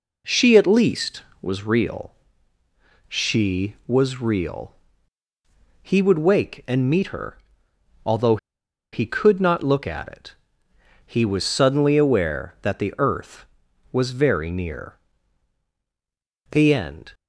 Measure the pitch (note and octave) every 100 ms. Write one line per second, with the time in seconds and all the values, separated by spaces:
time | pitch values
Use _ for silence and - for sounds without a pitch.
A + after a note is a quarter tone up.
0 | _ _ - - B3 G#3+ F3+ A3+ F3+ E2+
1 | - - - _ F2+ F#2+ G#2 A#2 F2 -
2 | - _ _ _ _ _ _ _ _ _
3 | _ - - A2+ G2 F#2 G2+ - - B2+
4 | C3 B2+ A#2 G2+ D#2+ - - _ _ _
5 | _ _ _ _ _ _ _ _ - F#3+
6 | F#3+ D#3+ D#3+ G3 G2 - - C3 B2+ E3+
7 | - D2 G#1 - _ _ _ _ _ _
8 | - A2 A#2 G#2+ _ _ _ _ _ -
9 | A2+ - G#3+ F#3+ F#3 E3+ C#3 C#3 - D#2+
10 | - - - _ _ _ _ _ _ _
11 | _ A#2+ A2 G2 - - C3+ C#3 C#3+ D3
12 | D3 A2+ E2 C#2+ - _ G#2 - G2+ -
13 | C3+ D#2 - - - _ _ _ _ B2+
14 | B2+ B2 C#3 F2+ D#2+ F2+ F2 C#2 - _
15 | _ _ _ _ _ _ _ _ _ _
16 | _ _ _ _ _ D3+ D3+ C#3 D#2 D2+
17 | - _